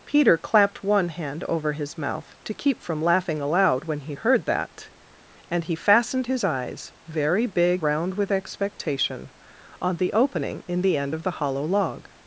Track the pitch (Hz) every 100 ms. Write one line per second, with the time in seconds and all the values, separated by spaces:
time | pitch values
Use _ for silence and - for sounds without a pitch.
0 | - 294 240 165 - 214 202 - 196 208
1 | 175 160 147 147 - 165 151 147 143 -
2 | 139 113 - - - - 285 - - 156
3 | 165 180 180 156 143 175 190 131 160 147
4 | 139 143 220 254 - 95 80 - - -
5 | - - - - - 175 160 160 - 214
6 | 233 262 240 262 180 135 127 - - -
7 | - 147 147 190 233 175 175 180 151 151
8 | 180 185 196 190 190 - 202 - - 139
9 | - 127 131 - - - - - 180 175
10 | 180 - 277 165 110 92 - 180 190 151
11 | 139 160 180 165 143 135 156 202 165 127
12 | - -